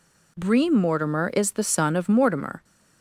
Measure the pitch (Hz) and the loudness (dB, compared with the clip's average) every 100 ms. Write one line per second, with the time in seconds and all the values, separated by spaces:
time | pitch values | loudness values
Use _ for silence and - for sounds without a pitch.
0 | _ _ _ - 185 233 339 262 175 156 | _ _ _ -8 0 2 4 2 2 0
1 | 151 151 170 - 202 - 208 - 156 170 | -2 -2 -2 -2 -2 -4 -4 0 0 0
2 | 180 220 262 151 147 - _ _ _ _ | 2 2 2 0 -8 -12 _ _ _ _